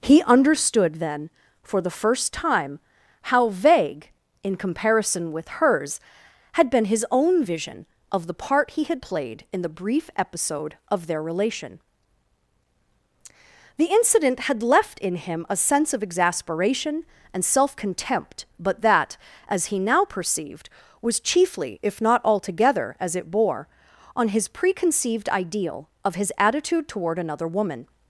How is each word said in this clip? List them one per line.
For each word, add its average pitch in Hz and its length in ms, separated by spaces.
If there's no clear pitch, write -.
He 294 220
understood 240 760
then, 151 300
for 196 200
the 175 100
first - 420
time, 165 460
how 247 260
vague, 190 600
in 190 120
comparison 190 760
with 160 160
hers, 156 520
had 294 180
been 226 140
his 214 260
own 320 320
vision 165 440
of 170 160
the 175 60
part 285 380
he 311 140
had 320 180
played 135 520
in 185 100
the 175 60
brief 190 480
episode 156 600
of 180 180
their 156 160
relation. 165 580
The 320 80
incident 370 540
had 226 220
left 262 380
in 180 160
him 170 320
a 202 80
sense 294 360
of 220 100
exasperation 185 1040
and 185 120
self 277 300
contempt, - 720
but 175 220
that, 190 340
as 190 180
he 202 120
now 240 260
perceived, - 640
was 233 180
chiefly, 185 600
if - 180
not 226 240
altogether, 202 760
as 170 160
it 175 140
bore 175 380
on 233 140
his 208 200
preconceived 302 800
ideal 180 640
of 190 120
his 185 240
attitude 294 500
toward 170 300
another 160 300
woman. 165 380